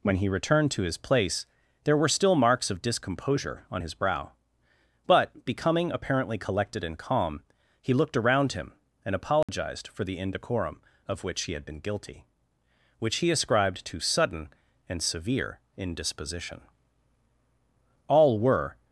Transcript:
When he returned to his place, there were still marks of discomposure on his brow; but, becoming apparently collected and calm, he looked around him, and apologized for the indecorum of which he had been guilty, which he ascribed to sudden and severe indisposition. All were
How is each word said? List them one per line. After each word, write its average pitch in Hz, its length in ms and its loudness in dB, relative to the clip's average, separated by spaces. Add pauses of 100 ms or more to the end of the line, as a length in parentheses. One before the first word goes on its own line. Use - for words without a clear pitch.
When 98 160 2
he 98 120 0
returned 143 420 2
to 104 120 -2
his 85 140 -2
place, 107 480 0 (380)
there 147 140 4
were 147 120 4
still 190 260 4
marks 123 340 4
of 92 120 -4
discomposure 107 880 -4
on 98 140 -4
his 82 120 -8
brow; 85 380 -2 (760)
but, 165 380 4
becoming 165 480 0
apparently 113 460 -2
collected 98 480 -4
and 82 120 -8
calm, 85 460 -2 (380)
he 135 100 -2
looked 135 240 2
around 127 380 2
him, 67 180 -8 (320)
and 98 100 -2
apologized 90 760 -2
for - 180 -6
the 92 100 -6
indecorum 92 640 -4 (260)
of - 160 -6
which 87 200 -6
he - 100 -8
had 73 140 -8
been 78 140 -12
guilty, - 460 -10 (720)
which 113 200 -4
he 170 120 0
ascribed 101 560 0
to 82 140 -10
sudden 92 500 -2 (380)
and 87 140 -6
severe 87 580 -4 (160)
indisposition. 82 840 -8 (1400)
All 139 320 8
were 101 400 2 (140)